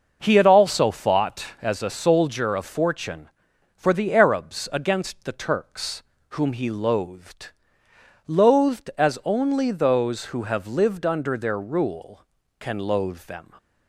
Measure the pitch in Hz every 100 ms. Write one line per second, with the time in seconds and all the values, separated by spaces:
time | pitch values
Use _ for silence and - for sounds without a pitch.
0 | _ _ - 208 196 190 202 - 120 -
1 | 110 95 104 - - - 117 104 104 -
2 | 175 165 156 120 113 98 - - 170 165
3 | - 82 76 _ _ _ _ _ 185 185
4 | 208 196 180 98 78 - - 143 143 190
5 | - - - - - 117 - - - -
6 | _ _ _ - 143 120 123 107 110 113
7 | 87 92 87 - - _ _ _ _ _
8 | _ _ - 160 220 277 285 240 - -
9 | 151 127 175 220 277 269 262 180 139 127
10 | 120 117 - 127 107 110 98 135 220 190
11 | 165 160 139 127 113 104 104 165 131 82
12 | - 104 _ _ _ _ - 107 98 104
13 | 95 85 - 87 - - _ _